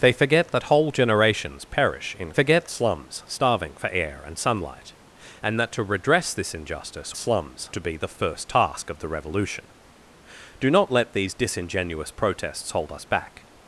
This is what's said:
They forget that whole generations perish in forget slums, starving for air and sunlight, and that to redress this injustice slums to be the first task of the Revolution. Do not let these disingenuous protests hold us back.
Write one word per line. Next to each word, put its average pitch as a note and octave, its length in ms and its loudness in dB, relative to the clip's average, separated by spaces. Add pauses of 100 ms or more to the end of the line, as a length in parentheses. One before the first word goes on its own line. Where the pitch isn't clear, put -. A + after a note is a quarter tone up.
They B2+ 120 8
forget D3+ 360 4
that B2 140 0
whole D3+ 260 4
generations A2 720 2
perish F#2 540 -2
in E2+ 140 -8
forget D3+ 400 2
slums, E2+ 560 -2
starving G#2 480 0
for - 160 -6
air D2+ 340 -2
and D#2+ 140 -12
sunlight, F2 560 -4 (480)
and A2 180 0
that A#2 140 -2
to A#2+ 100 -2
redress G2+ 480 2
this - 220 -4
injustice D2+ 640 -10
slums E2+ 560 -2
to G#2 80 -6
be E2+ 160 -4
the - 160 -6
first - 340 -4
task - 440 0
of D#2+ 80 -8
the E2 100 -8
Revolution. D#2 600 -4 (920)
Do C3 100 2
not F#3+ 200 4
let B2 240 2
these F#2+ 180 0
disingenuous F2 760 -2
protests - 600 -2
hold D#2+ 220 -4
us D2+ 140 -14
back. - 420 -4 (180)